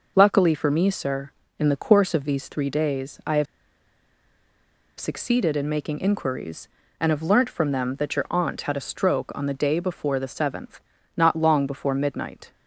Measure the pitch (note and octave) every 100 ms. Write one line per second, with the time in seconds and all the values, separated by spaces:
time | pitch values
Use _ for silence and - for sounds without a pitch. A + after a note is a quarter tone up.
0 | _ - G3+ - F3+ D#3 D3 D3+ G3 -
1 | C#3 C#3 C#3 _ _ _ D3+ C#3+ - G3+
2 | F#3+ D3+ C#3 C#3 - - C#3 D3+ D#3 C3+
3 | C3+ - - D3+ D3 _ _ _ _ _
4 | _ _ _ _ _ _ _ _ _ -
5 | - - - A#3+ F3+ C#3+ C#3+ D3+ D3+ D3
6 | G3+ G3+ C3+ C3 - D#3+ - _ _ _
7 | D#3+ D3+ D#3+ A3 B3 - D3 C3+ B2+ C#3
8 | D3 - - F3+ D#3+ - - C#3 - -
9 | F#3 C3+ B2+ C#3+ C#3+ C3+ C#3+ D#3+ F3 -
10 | D3 C3+ C3 - D3 C#3 - - _ _
11 | _ - E3 D#3+ D#3 D3 C#3 C#3 C#3 C3+
12 | C#3+ B2+ E2 - - _